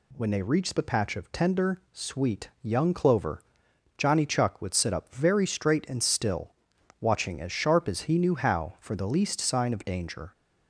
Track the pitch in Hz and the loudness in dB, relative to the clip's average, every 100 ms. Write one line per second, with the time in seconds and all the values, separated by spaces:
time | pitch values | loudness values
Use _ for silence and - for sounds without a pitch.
0 | _ 131 110 101 95 170 185 - - 113 | _ -6 -2 0 0 0 0 -4 0 0
1 | 101 - - - 175 190 185 185 _ - | 0 -6 -10 -2 0 2 0 -2 _ -12
2 | - 131 135 98 - _ 117 117 170 175 | -10 -2 -2 -2 -10 _ -2 2 2 4
3 | 139 113 82 - _ _ _ _ _ - | 4 4 0 -8 _ _ _ _ _ -2
4 | 143 156 147 - 110 - 95 - 117 90 | 2 2 2 2 0 0 -4 -2 0 -2
5 | - 127 160 208 190 - 151 156 - 123 | -6 0 2 2 0 0 2 2 0 -2
6 | - - 110 87 - _ _ _ _ - | 0 0 0 -2 -6 _ _ _ _ -2
7 | 113 107 - 85 107 - 151 170 165 87 | 0 2 0 -6 -6 -2 2 2 2 -6
8 | - 165 180 160 131 90 80 - - 101 | 0 2 2 2 2 2 -2 -12 -8 -4
9 | 98 156 202 - - 127 120 107 - 90 | -2 0 -2 -2 -2 0 -2 -2 -4 -6
10 | 85 - 73 _ _ _ | -6 -10 -14 _ _ _